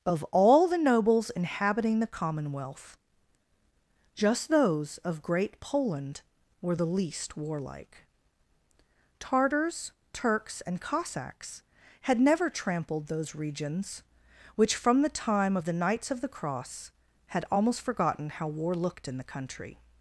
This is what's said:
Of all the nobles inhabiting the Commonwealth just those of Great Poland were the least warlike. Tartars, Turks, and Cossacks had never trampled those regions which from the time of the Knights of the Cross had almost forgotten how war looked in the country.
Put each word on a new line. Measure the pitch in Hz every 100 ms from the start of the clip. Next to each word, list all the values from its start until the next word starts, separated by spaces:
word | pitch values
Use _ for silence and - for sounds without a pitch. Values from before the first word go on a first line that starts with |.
Of | - 170 -
all | 185 202 285 349
the | 349
nobles | 294 233 208 226 220
inhabiting | - 175 - 202 208 220 220
the | 226
Commonwealth | - 165 156 147 139 131 135 - - _ _ _ _ _ _ _ _ _ _ _
just | - 208 247 -
those | 311 240 151 147 -
of | 180 156
Great | 165 175 208 _
Poland | - 285 262 143 139 143 _ _ _ _
were | 175
the | 170 165
least | 185 170 - - -
warlike. | 151 151 135 139 - - _ _ _ _ _ _ _ _ _ _ _ _
Tartars, | - 262 269 294 320 - - _ _
Turks, | - 240 220 - -
and | - 180
Cossacks | - 302 349 - - - - - _ _ - _
had | - 240
never | 269 320 339
trampled | - - 175 156 156 147
those | 160 156 151
regions | 151 143 147 165 196 - _ _ _ - - -
which | 220
from | - 240 254
the | 294
time | - - 208 196
of | 190
the | 165
Knights | 170 175 233 -
of | 247
the | 185
Cross | - 156 131 127 - - _ _ _ _
had | 180 -
almost | 196 220 233
forgotten | - 220 165 - 147
how | - 156
war | 151 165
looked | 180 175 - -
in | 127
the |
country. | - 139 131 - 95 - _ _